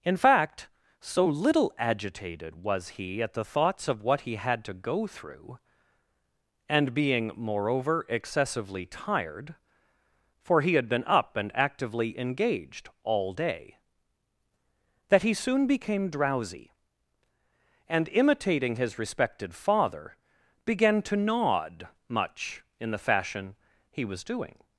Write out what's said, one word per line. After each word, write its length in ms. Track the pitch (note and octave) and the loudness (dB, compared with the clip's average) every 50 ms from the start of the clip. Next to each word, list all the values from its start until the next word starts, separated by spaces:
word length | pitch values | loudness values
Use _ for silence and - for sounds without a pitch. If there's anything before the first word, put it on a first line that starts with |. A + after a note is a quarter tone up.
| _ | _
In 140 | F3 F#3+ | 0 2
fact, 520 | F3 - C4+ C4+ G#3 D#3 - _ - - - _ _ _ _ _ _ | 6 8 8 8 8 4 0 _ -18 -20 -20 _ _ _ _ _ _
so 260 | - - - F#3 F#3 | -16 -2 2 4 4
little 480 | E3+ C#3+ D3 G3 D4 D#4 D#4+ B3 - - | 4 2 2 2 4 4 4 2 2 -2
agitated 760 | - A#2 A#2 A2+ G2+ G#2+ G2 - - G2+ F2+ E2 D2+ E2 D#2+ D#2 | -2 0 0 0 0 -2 -8 -8 -8 -10 -10 -10 -10 -12 -12 -12
was 340 | D#2+ F2+ G#2 G2 F#2+ F2+ - | -6 -2 -2 -2 -2 -2 -8
he 320 | - - G2 F2+ F#2+ A2 | -12 -10 -8 -8 -4 -6
at 120 | A2+ G#2+ - | -6 -4 -4
the 120 | A2+ G#2+ | -6 -6
thoughts 420 | - - D3 D#3 F3+ G3 - - | -2 0 2 2 2 0 -2 -4
of 160 | - B2+ G#2+ G#2 | -4 -4 -2 2
what 180 | A#2+ C#3 C#3+ | 0 0 0
he 140 | - B2+ A2+ | 0 -8 -8
had 300 | G2+ G#2 B2+ A#2+ A2+ A2+ | -4 -2 -2 -2 -2 -4
to 80 | - F#2 | -12 -12
go 340 | F#2 F#2+ A2+ C#3+ G3+ A3 | -8 -6 -4 -4 -4 -4
through, 520 | G3 - - - - C2+ C#2+ D2+ - B2+ - _ _ _ _ _ _ _ _ _ _ _ _ _ _ _ _ _ _ _ _ _ | -6 -10 -14 -14 -14 -16 -16 -16 -18 -18 -18 _ _ _ _ _ _ _ _ _ _ _ _ _ _ _ _ _ _ _ _ _
and 260 | - D3+ D3 D3 C3+ A#2+ | 0 2 2 2 2 0
being 380 | D3 D3 C#3 C3 A#2+ A2+ G#2+ D2+ | 0 2 2 2 0 0 -4 -6
moreover 720 | G#2 A#2 A2 G#2 G2+ G2+ A2 B2+ C3 B2+ D3+ D#3+ E3 - - | -6 -6 -2 -2 0 0 0 0 0 0 -2 -2 -2 -2 -4
excessively 760 | A#2 A2+ - - - D#3 C#3 - - B2+ G#2 F#2+ G2 F#2+ F2+ | -4 -4 -4 -2 -2 0 0 0 -2 -6 -6 -6 -8 -8 -8
tired, 720 | - - - - G3+ G#3 D#3 F2 D#2 D2+ F#2 C3+ D3+ D#3+ _ _ _ _ _ _ _ _ _ _ _ _ _ _ _ _ _ | -10 -14 -12 -6 -2 -2 -2 -2 -4 -10 -12 -14 -14 -18 _ _ _ _ _ _ _ _ _ _ _ _ _ _ _ _ _
for 200 | _ - F3 D#3 | _ 2 4 4
he 140 | C#3 F3+ E3+ | 4 4 2
had 140 | C#3 A#2+ G#2+ | 2 2 2
been 140 | B2 A#2+ - | 0 0 2
up 320 | - G3+ D#3 - - _ | 4 4 4 4 2 _
and 140 | A2 G2+ G2+ - | -4 -4 -2 0
actively 640 | A#2+ C#3 C#3 - - C3+ A2+ G#2+ A#2 A#2 A#2 A2 | 0 0 0 0 -6 -8 -4 -2 -2 -2 -2 -2
engaged 720 | - B2 B2 B2+ C3 G#3 A#3+ F3 F#2+ D#2 C2 - - - - _ _ _ | -4 -6 -4 -2 -2 -2 -2 -2 -4 -6 -12 -18 -18 -20 -20 _ _ _
all 300 | A2 A2 G#2 F#2+ F#2+ | -2 0 0 0 -2
day, 460 | F#2 F2+ E3 E3 F2+ D#2 B1 - _ _ _ _ _ _ _ _ _ _ _ _ _ _ _ _ _ _ _ _ _ _ _ _ _ _ _ _ | -4 -4 -4 -4 -4 -6 -12 -20 _ _ _ _ _ _ _ _ _ _ _ _ _ _ _ _ _ _ _ _ _ _ _ _ _ _ _ _
that 140 | G3+ F#3 - | 4 6 6
he 100 | A3+ G#3+ | 2 0
soon 340 | - - B3+ B3+ C4+ C#4 | 0 0 0 2 2 4
became 420 | B3 C#4 - - - G#3 G3 G3 F#3 | 2 2 0 0 -2 -2 -2 -2 -2
drowsy, 640 | D3+ C#3 C#3+ C#3 C#3 B2+ A2+ F2+ - - - _ _ _ _ _ _ _ _ _ _ _ _ _ _ _ _ _ _ _ _ _ _ _ _ | -2 0 0 0 0 -2 -2 -4 -8 -14 -18 _ _ _ _ _ _ _ _ _ _ _ _ _ _ _ _ _ _ _ _ _ _ _ _
and 200 | - E3 E3 D#3+ E3 | -2 0 0 0 2
imitating 680 | E3+ G#3+ C4 D4 C#4+ - - G3+ E3+ C#3+ C3 B2 A2+ | 2 4 4 4 4 2 2 0 0 2 0 -2 0
his 220 | A#2+ B2+ A2+ - | 0 -2 -2 -2
respected 560 | - A2 - - - B2+ A2+ - - G#2 F2+ E2 | -6 -6 -6 0 0 0 0 0 -10 -10 -10 -10
father, 640 | - - - G#3 A3 E3+ G2 D#2 D2+ D#2 - - _ _ _ _ _ _ _ _ _ _ | -4 0 2 2 4 2 0 -2 -8 -16 -16 -20 _ _ _ _ _ _ _ _ _ _
began 380 | - A3+ F3+ A3 G#3+ G#3+ G#3+ | -4 2 4 4 4 4 2
to 140 | G3+ - G#3 | 0 0 -2
nod 720 | G3+ G3+ G#3+ A3+ A#3+ A3+ D3 G2+ E2+ D#2 D#2+ F2 D#2+ F2 - _ _ _ | 0 0 0 0 0 2 2 2 0 -2 -6 -14 -16 -18 -20 _ _ _
much 560 | _ A#2 A2+ F#2 - _ - - - - - _ _ _ _ | _ -2 -2 -2 -2 _ -12 -12 -12 -12 -16 _ _ _ _
in 120 | A#2 A2+ | -6 -4
the 60 | A2 | -4
fashion 580 | G2+ - - A2 G2 F#2 - - G#2 G2 F#2+ G2 _ _ _ _ _ _ _ | -2 2 2 2 2 2 -4 -8 -8 -10 -10 -14 _ _ _ _ _ _ _
he 160 | _ - B2+ | _ -6 -6
was 180 | G2+ F#2+ F#2 - | -6 -6 -8 -8
doing. 360 | - A#3+ A#3+ - - - _ _ _ _ | -8 -8 -8 -8 -10 -14 _ _ _ _